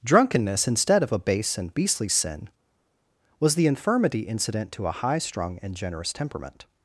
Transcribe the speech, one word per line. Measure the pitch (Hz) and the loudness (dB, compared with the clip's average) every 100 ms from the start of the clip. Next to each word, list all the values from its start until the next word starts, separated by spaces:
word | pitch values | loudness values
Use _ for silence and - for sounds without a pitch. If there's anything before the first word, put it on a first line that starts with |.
Drunkenness, | 117 185 254 131 101 98 - | 6 6 6 2 0 0 0
instead | 117 - 202 | 0 4 4
of | 131 | 4
a | 104 | 0
base | - 101 107 - | 0 0 0 -4
and | 90 | -4
beastly | 147 190 - 104 | -2 0 -2 0
sin, | - 80 78 107 _ _ _ _ _ _ _ _ _ | 0 -2 -6 -12 _ _ _ _ _ _ _ _ _
was | 151 | 2
the | 156 160 | 4 4
infirmity | 135 - 247 180 113 | 2 0 2 2 0
incident | - 113 - 107 101 | -4 -4 -2 -4 -6
to | - 90 | -4 -4
a | |
high | - 123 156 | -2 -2 -2
strung | - 101 87 90 | -4 -4 -6 -6
and | 98 90 | -8 -6
generous | 92 82 82 | -6 -6 -8
temperament. | - 147 - 69 _ - _ | -6 -6 -6 -12 _ -20 _